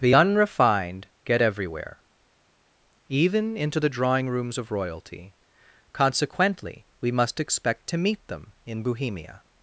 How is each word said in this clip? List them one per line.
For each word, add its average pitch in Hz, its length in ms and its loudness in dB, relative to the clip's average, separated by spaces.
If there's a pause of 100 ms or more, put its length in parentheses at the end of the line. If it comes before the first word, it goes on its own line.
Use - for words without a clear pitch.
The 127 140 6
unrefined 120 920 2 (160)
get 117 180 2
everywhere, 98 560 -2 (1120)
even 202 480 0
into 151 240 -2
the 147 80 2
drawing 131 400 0
rooms 123 300 -2
of 113 120 -8
royalty, 90 640 -6 (600)
consequently 143 920 0 (140)
we 120 100 0
must 120 280 0
expect - 500 -2
to 165 100 -2
meet 202 300 -2
them 80 240 -12 (120)
in 110 160 -6
Bohemia. 117 640 -4 (200)